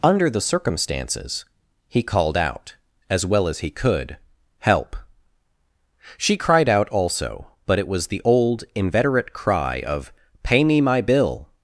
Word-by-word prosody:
Under 180 -3 +4
the 105 -3 -2
circumstances, 65 -7 -2 0.4
he 120 - 0
called 85 -8 0
out, - - -3 0.3
as - - 0
well 100 -1 +1
as 80 - -4
he - - -5
could, - - -2 0.4
help; - - +1 1.2
she 210 - +2
cried 165 -4 +4
out 100 0 +3
also 95 -4 -3 0.2
but - - +3
it 100 - -3
was 90 -3 -3
the 100 -1 -6
old 120 -1 +3
inveterate 120 +6 0
cry 65 0 -2
of 75 -3 -5 0.3
"Pay 125 +5 +4
me 155 -1 +4
my 130 -3 +3
bill!" 125 - +1
105 Hz, 145 wpm, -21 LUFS, 90-130 Hz, 1.2 s, Under